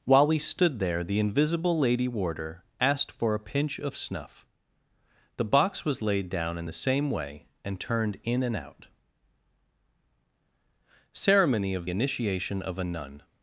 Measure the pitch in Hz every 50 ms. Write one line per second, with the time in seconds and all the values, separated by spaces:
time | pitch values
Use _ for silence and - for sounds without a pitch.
0 | _ 120 131 135 147 147 160 151 - - - - 180 170 139 104 98 90 85 87
1 | 87 85 101 104 104 104 104 135 151 151 165 165 165 180 170 160 143 120 123 120
2 | 127 127 123 110 92 85 80 82 80 80 82 85 _ _ _ _ 127 135 143 143
3 | - - - _ 123 110 107 107 - - - 139 151 147 - - - 143 - -
4 | - - 95 80 73 - - - - _ _ _ _ _ _ _ _ _ _ _
5 | _ _ _ _ _ _ _ - 117 107 123 139 165 202 - - - 156 135 -
6 | 110 107 101 98 95 87 92 87 82 82 85 85 85 82 80 - - 131 131 143
7 | 147 143 117 82 73 71 71 76 - _ _ _ - 101 98 92 - - 117 117
8 | 110 107 95 - _ 117 120 127 131 120 113 85 69 69 - - - - _ _
9 | _ _ _ _ _ _ _ _ _ _ _ _ _ _ _ _ _ _ _ _
10 | _ _ _ _ _ _ _ _ _ _ _ _ _ _ _ _ _ _ _ _
11 | _ _ _ - - 196 196 202 185 151 120 104 98 98 95 92 85 85 87 98
12 | 123 139 - - 117 104 95 92 - - 101 98 85 90 87 92 92 90 87 82
13 | 71 69 71 73 - _ _ _